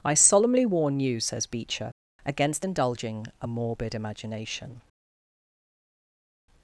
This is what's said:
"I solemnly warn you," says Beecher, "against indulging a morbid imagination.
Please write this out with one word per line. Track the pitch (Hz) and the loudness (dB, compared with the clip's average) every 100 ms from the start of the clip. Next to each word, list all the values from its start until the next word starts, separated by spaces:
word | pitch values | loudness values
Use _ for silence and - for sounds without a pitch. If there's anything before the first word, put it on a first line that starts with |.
"I | - | 2
solemnly | 151 - 202 240 254 | 6 8 8 6 4
warn | 247 175 147 139 | 4 4 2 2
you," | 135 117 | 0 0
says | - - | -4 -4
Beecher, | - 117 - - 113 - _ _ | -6 -6 -6 -8 -8 -12 _ _
"against | - 143 147 151 | -8 -2 -2 0
indulging | 190 175 127 120 117 110 110 _ | -4 0 0 -2 -6 -8 -12 _
a | 117 | -6
morbid | 117 117 117 113 | -4 -4 -4 -6
imagination. | 113 107 104 110 110 110 - 143 117 _ _ _ _ _ _ _ _ _ _ _ _ _ _ _ _ _ _ | -6 -8 -8 -10 -10 -8 -10 -12 -16 _ _ _ _ _ _ _ _ _ _ _ _ _ _ _ _ _ _